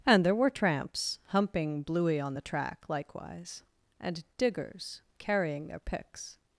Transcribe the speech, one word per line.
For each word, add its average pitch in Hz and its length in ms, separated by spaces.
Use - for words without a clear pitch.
And 196 200
there 190 100
were 254 140
tramps - 760
'humping 160 560
bluey' 165 360
on 139 160
the 139 80
track - 480
likewise, - 720
and 170 240
diggers - 640
carrying 156 480
their - 120
picks. - 600